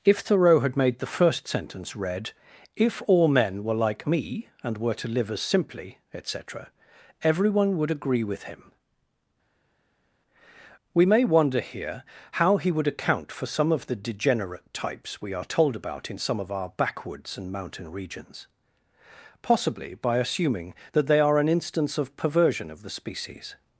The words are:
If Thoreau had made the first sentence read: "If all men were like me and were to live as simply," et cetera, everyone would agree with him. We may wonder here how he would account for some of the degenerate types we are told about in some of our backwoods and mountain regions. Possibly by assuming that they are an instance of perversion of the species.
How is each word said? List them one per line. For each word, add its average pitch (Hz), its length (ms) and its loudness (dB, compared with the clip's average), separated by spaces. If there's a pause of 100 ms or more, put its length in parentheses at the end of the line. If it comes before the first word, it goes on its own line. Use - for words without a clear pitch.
If 202 180 4
Thoreau 175 400 6
had 127 140 -2
made 127 220 2
the - 160 -8
first - 340 2
sentence 90 480 0
read: 98 360 -4 (440)
"If - 280 2
all 175 240 6
men 104 360 2
were 110 120 0
like 110 320 0
me 147 400 -4 (160)
and 110 160 -4
were 113 160 -2
to - 120 -8
live 113 220 -2
as 104 120 -6
simply," 98 580 -2 (120)
et - 160 -10
cetera, - 420 -10 (520)
everyone 196 560 2
would 151 140 0
agree 135 320 0
with 101 200 -4
him. - 280 -16 (2250)
We 175 140 6
may 226 180 6
wonder 151 360 4
here 90 420 -10 (300)
how 180 260 4
he 165 120 0
would 151 160 0
account 127 440 -2
for - 160 -8
some 156 260 0
of 147 160 -4
the 135 80 -4
degenerate 104 800 -2
types - 480 -8
we 101 100 -8
are 92 120 -6
told 143 340 0
about 78 340 -10
in 101 60 -8
some 107 240 -4
of 92 100 -6
our 95 200 -6
backwoods - 680 -6
and 92 160 -8
mountain 90 400 -10
regions. 95 540 -12 (960)
Possibly 131 500 0
by 120 240 -2
assuming 120 560 -2 (200)
that 147 160 2
they 151 120 6
are 147 180 4
an 147 100 2
instance 160 500 0
of 139 180 -6
perversion 147 540 0
of 78 100 -14
the 101 100 -14
species. - 680 -12 (240)